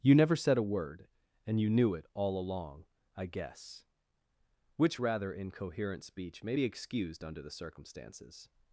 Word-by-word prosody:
You 140 +1 +11
never 155 +3 +9
said 150 -4 +4
a 115 - +4
word 95 -4 -4 0.4
and 110 0 +1
you 105 0 +3
knew 115 -2 +6
it 80 -3 -8
all 100 -2 0
along, 90 -5 -6 0.3
I 95 -1 -6
guess!" 90 - -10 0.9
which 160 -1 +4
rather 110 -6 0
incoherent 95 0 -6
speech 90 -3 -11
may 115 +5 -2
be 135 +2 +2
excused 100 -8 -4
under 80 -1 -10
the 75 - -12
circumstances. - - -13
100 Hz, 160 wpm, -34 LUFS, 90-120 Hz, 0.9 s, You